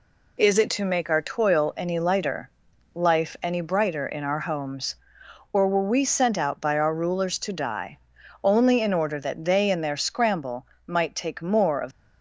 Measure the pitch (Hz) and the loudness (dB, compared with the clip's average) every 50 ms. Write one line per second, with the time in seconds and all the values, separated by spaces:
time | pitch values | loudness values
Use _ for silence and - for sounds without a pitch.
0 | _ _ _ _ _ _ _ - 214 208 196 208 214 180 - - 202 190 180 175 | _ _ _ _ _ _ _ 4 4 6 6 4 2 2 0 -2 0 0 0 -2
1 | 165 - 160 156 156 - - - 226 202 175 156 151 147 - - 180 175 170 170 | 0 0 0 0 0 -2 -2 0 2 4 4 4 4 2 -2 -4 -4 -2 -2 0
2 | 170 175 190 196 170 143 - - - - _ _ _ _ _ _ _ _ _ 170 | 2 2 2 2 0 -2 -4 -4 -10 -14 _ _ _ _ _ _ _ _ _ 0
3 | 175 170 165 160 160 - - - - 175 180 175 170 160 185 196 220 196 160 151 | 2 4 4 2 0 -4 -8 -8 -6 -4 -4 -4 -4 -2 0 0 0 0 -2 -4
4 | 139 - - 147 147 143 147 156 147 170 156 143 139 135 135 135 - - - _ | -6 -4 -6 -6 -4 -4 -4 -4 -2 -4 -4 -4 -4 -8 -8 -8 -8 -10 -10 _
5 | _ _ _ - - - - - - _ - 196 196 190 196 196 196 196 233 269 | _ _ _ -20 -20 -20 -20 -20 -18 _ 0 2 2 4 2 2 2 2 0 0
6 | 277 247 - - 254 240 214 185 147 143 - - - 151 147 151 151 156 160 160 | 0 0 0 0 0 0 2 0 -2 -2 -4 -2 -2 0 0 2 2 0 0 0
7 | 165 175 185 185 190 180 - - - 214 196 156 143 120 107 98 90 - - _ | -2 -2 0 -2 -2 -4 -4 -6 -8 -8 -6 -6 -4 -4 -4 -6 -8 -10 -14 _
8 | _ _ _ - - - - - - 196 202 226 247 254 247 240 220 208 190 170 | _ _ _ -20 -20 -20 -18 -2 2 4 4 6 4 4 4 2 2 2 2 0
9 | 156 147 151 143 135 139 - - 160 170 185 196 208 202 190 170 156 151 147 143 | 0 0 -2 -4 -4 -6 -6 -4 0 2 2 2 4 2 0 0 -2 -4 -4 -4
10 | - - - - 240 220 202 170 135 127 120 123 - _ _ _ _ - 175 170 | -6 -6 0 0 2 2 2 -2 -4 -6 -8 -8 -10 _ _ _ _ -2 0 0
11 | 170 147 - - - 165 - - 165 175 202 220 202 165 147 135 113 131 - _ | 0 0 -4 -6 -8 -8 -8 -6 -4 0 2 2 2 2 0 -2 -4 -6 -10 _
12 | _ _ _ _ | _ _ _ _